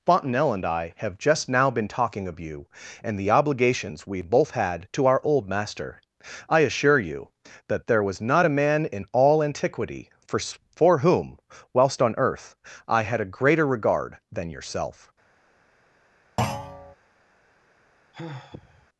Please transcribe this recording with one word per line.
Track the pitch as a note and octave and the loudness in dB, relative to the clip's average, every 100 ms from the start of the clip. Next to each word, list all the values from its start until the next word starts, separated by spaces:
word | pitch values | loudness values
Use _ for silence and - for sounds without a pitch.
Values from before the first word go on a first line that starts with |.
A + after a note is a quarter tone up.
Fontenelle | - F3+ C#3 B2 D3+ | 4 2 2 0 0
and | G2+ | 0
I | F2+ E2 E2+ - | -2 -4 -6 -8
have | A2 F#2 | -10 -2
just | C#3+ D#3 - | 0 0 0
now | B2+ C3+ | 2 2
been | A#2+ G#2 | 0 -4
talking | - A#2 G#2 F#2 | -2 -4 -4 -8
of | E2 | -8
you, | D#2+ D2 C#2+ - - - | -10 -12 -14 -20 -20 -10
and | - G2+ | -6 -4
the | G2 | 2
obligations | B2 D3 C3 B2 B2+ F#2 D2+ - | 2 2 2 2 0 -6 -12 -10
we | F#2+ | -10
both | E2+ A#2+ D#3 | 2 2 2
had | B2 F#2+ F2 - | -2 -2 -4 -8
to | - | 0
our | C3 C3 | 2 2
old | D3+ C#3+ F#2+ | 2 0 0
master: | G2 G#2+ - C2 - _ _ - - - | -4 -4 -8 -12 -12 _ _ -20 -18 0
I | D#3+ | 2
assure | C3 - C#3+ C#3+ | 2 2 2 2
you | F2 C#2+ - _ - - - | 0 -8 -12 _ -20 -20 -4
that | G2+ | -4
there | - A2+ | 2 2
was | G2+ F#2 | 2 -2
not | A2 D#3 | 0 4
a | F3 C#3+ | 4 2
man | D3 D3+ | 2 0
in | D#3 G2+ G2 | -2 -6 -4
all | B2 C#3 D#3 | 2 4 4
antiquity | D3 C#3+ F3+ - G#2+ C#2 - _ | 0 -2 -6 -4 -8 -8 -14 _
for | - A2+ | -6 -4
for | - - _ - E3 D#3+ | -4 -12 _ 2 4 6
whom, | D#3 C3 C#2 - _ - _ | 4 2 -2 -14 _ -20 _
whilst | B2+ C3+ - | 2 2 2
on | A#2+ - | 0 2
earth, | B2 C#2+ - _ - - - | -2 -2 -14 _ -20 -20 0
I | A2+ | 0
had | G#2 A2+ | 0 -4
a | G2 | -6
greater | - C3 D#3+ D3 | 0 2 4 2
regard | B2 A2 E2 B1 - _ | 0 0 0 -2 -12 _
than | G2+ E2+ | -8 -8
yourself." | C2+ - F#2 C#2 - _ _ _ _ _ _ _ _ _ _ _ _ _ - - - - - - - _ _ _ _ _ _ _ _ _ _ _ - E3 C3+ - - _ _ _ | -10 -10 -6 -8 -10 _ _ _ _ _ _ _ _ _ _ _ _ _ -4 -4 -4 -12 -18 -20 -20 _ _ _ _ _ _ _ _ _ _ _ -14 -12 -12 -16 -20 _ _ _